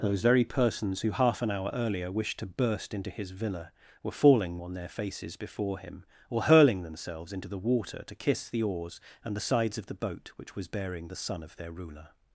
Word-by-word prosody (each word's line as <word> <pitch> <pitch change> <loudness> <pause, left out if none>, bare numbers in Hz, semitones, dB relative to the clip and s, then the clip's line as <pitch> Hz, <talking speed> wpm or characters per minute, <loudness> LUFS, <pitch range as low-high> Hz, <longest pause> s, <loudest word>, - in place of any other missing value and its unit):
Those 100 -3 0
very 120 +1 +7
persons 110 -6 0
who 110 - +1
half 125 0 +2
an 110 - +1
hour 100 0 -2
earlier 100 -7 -2
wished 110 +2 -2
to - - -6
burst 105 +2 -2
into 95 -2 -5
his 100 -4 -7
villa 95 -3 -5 0.3
were - - -4
falling 110 -12 +6
on 90 +1 -9
their 90 -1 -8
faces 105 -2 -6
before 100 -2 -5
him, 90 0 -14 0.2
or 115 -2 -1
hurling 145 - +9
themselves 80 +2 -9
into 95 - -7
the 100 - -5
water 115 +3 -1
to - - -12
kiss - - 0
the 115 -1 -2
oars 85 -5 -4 0.2
and 105 -3 -5
the 105 - -3
sides 115 -4 +1
of - - -8
the - - -7
boat - - -7
which - - -14
was 95 -4 -7
bearing 90 -5 -5
the 95 - -11
son 90 -6 -5
of 80 - -18
their 85 -1 -9
ruler. 80 -3 -12
100 Hz, 220 wpm, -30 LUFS, 90-115 Hz, 0.3 s, hurling